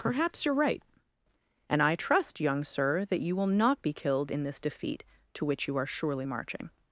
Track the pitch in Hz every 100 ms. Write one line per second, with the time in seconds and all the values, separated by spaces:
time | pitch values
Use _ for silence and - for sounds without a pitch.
0 | 226 247 339 - 294 277 294 - _ _
1 | _ _ _ _ _ _ _ 147 147 165
2 | - 339 - - 151 139 147 - 135 165
3 | 202 180 170 185 196 196 226 277 151 147
4 | 143 135 147 147 143 - 147 - - -
5 | - _ _ - 147 139 - 139 139 -
6 | 156 135 135 123 - - 165 _ _